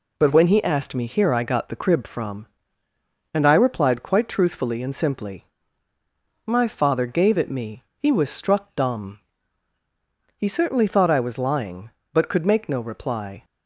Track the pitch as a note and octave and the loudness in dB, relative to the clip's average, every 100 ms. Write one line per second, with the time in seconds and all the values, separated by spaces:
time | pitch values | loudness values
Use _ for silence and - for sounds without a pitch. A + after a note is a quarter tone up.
0 | _ _ D3 D3+ E3+ G#3 F3+ D3 - B2+ | _ _ 4 6 6 4 2 -2 -2 -6
1 | A#2+ - F#3+ A#2+ A#2+ B2 - - - E3 | -4 0 0 0 0 -4 -4 -4 0 0
2 | - - G#2+ G#2 A2+ _ _ _ _ _ | -2 -8 -8 -8 -14 _ _ _ _ _
3 | _ _ _ D#3 D3 D#3+ B3 - C#3 A#2+ | _ _ _ 2 4 6 4 2 0 0
4 | - G3 A#3 - F3 - B2 A#2 B2+ - | 0 -2 0 0 0 0 -4 -4 -6 -2
5 | D3+ C3 G#2 G2 _ _ _ _ _ _ | -2 -2 -8 -10 _ _ _ _ _ _
6 | _ _ _ _ - A#3+ A#3+ - C#3+ B2+ | _ _ _ _ -2 0 0 0 0 2
7 | B2 E3 G3 F#3+ - C3+ A2 A2 _ _ | -2 2 2 2 -2 -4 -8 -12 _ _
8 | D4 A#3 C#3+ - - G3 - - C3 A2+ | 0 2 0 -2 0 0 -2 -2 -2 -2
9 | G2 G#2+ _ _ _ _ _ _ _ _ | -8 -14 _ _ _ _ _ _ _ _
10 | _ _ _ _ G3+ - E4+ C4 G#3+ G3+ | _ _ _ _ -4 -2 -2 0 2 2
11 | F3 C#3+ A#2+ A#2 C3 D3 G#2 F2+ G#2+ _ | 2 2 -2 -4 -2 -2 -6 -12 -16 _
12 | _ D#3 D#3+ F3+ E3+ G#3+ - C3 A#2 A2 | _ -2 0 -2 0 0 -2 -6 -6 -8
13 | C#3 A#2 G2+ G2 _ _ | -6 -4 -6 -14 _ _